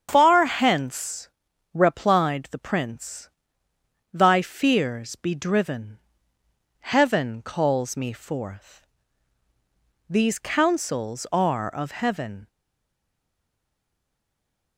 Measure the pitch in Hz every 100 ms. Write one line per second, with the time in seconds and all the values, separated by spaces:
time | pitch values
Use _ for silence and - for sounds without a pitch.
0 | - 285 311 349 294 - 254 165 131 -
1 | - - - _ _ _ _ 165 175 -
2 | 208 185 156 143 135 - - 185 120 117
3 | - - - _ _ _ _ _ _ _
4 | _ 170 185 185 180 - 277 240 131 117
5 | 117 - 175 160 180 208 175 123 107 107
6 | _ _ _ _ _ _ _ _ - 262
7 | 285 190 127 113 - - 151 131 123 -
8 | 127 117 - 143 104 98 - - _ _
9 | _ _ _ _ _ _ _ _ _ _
10 | _ 196 226 - - - 320 339 - 131
11 | 110 123 - 175 185 123 107 - 147 -
12 | 240 185 117 98 107 _ _ _ _ _
13 | _ _ _ _ _ _ _ _ _ _
14 | _ _ _ _ _ _ _